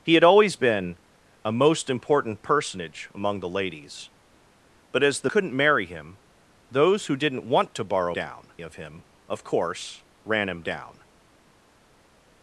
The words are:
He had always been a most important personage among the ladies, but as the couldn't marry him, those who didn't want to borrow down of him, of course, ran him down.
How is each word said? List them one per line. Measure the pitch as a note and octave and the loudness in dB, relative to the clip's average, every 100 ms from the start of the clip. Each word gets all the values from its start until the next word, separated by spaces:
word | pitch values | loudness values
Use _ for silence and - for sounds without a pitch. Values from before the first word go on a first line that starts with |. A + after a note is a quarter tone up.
He | - | 4
had | E3 | 8
always | E3 G3+ G#3+ | 8 8 4
been | - B2+ G#2 F2+ E2+ _ _ _ _ | 2 2 2 -2 -10 _ _ _ _
a | A2 | -4
most | A#2 D3 D#3+ - | 2 2 2 -2
important | B2 - C#3+ A#2+ G#2 | -6 0 0 0 -10
personage | - D3+ - F#2+ E2 - - | -2 -2 -2 -10 -12 -14 -16
among | G2+ G2+ G2+ | -6 -4 -4
the | F2+ | -6
ladies, | F#2 F#2+ D#2 C#2+ - - _ _ _ _ _ _ _ _ | -6 -6 -8 -18 -20 -20 _ _ _ _ _ _ _ _
but | C3 | 0
as | C#3+ C3+ | 0 0
the | G3 | 0
couldn't | G#3 F3+ | 0 -2
marry | C3 D3 C#3 | 0 2 2
him, | F2 E2+ D2+ F#2+ _ _ _ _ _ | -2 -12 -16 -20 _ _ _ _ _
those | C3 E3 G3+ - | 2 2 2 -2
who | C3+ | -2
didn't | D3 B2 | -2 -4
want | A2+ D3+ G3+ | 0 0 0
to | - | -6
borrow | F#2+ G2 F2 | -2 -2 0
down | F2 D#2+ - - - | -4 -8 -12 -20 -18
of | D#2+ - | -16 -16
him, | D#2 E2 _ _ _ | -18 -18 _ _ _
of | G#2 | -10
course, | - B2 E2+ F2+ - - _ _ | -4 -2 -2 -6 -12 -18 _ _
ran | G2+ G#2+ G2 | -4 -2 -2
him | E2+ | -4
down. | E2 F2 - - _ _ _ _ _ _ _ _ _ _ _ _ _ _ | -8 -8 -12 -20 _ _ _ _ _ _ _ _ _ _ _ _ _ _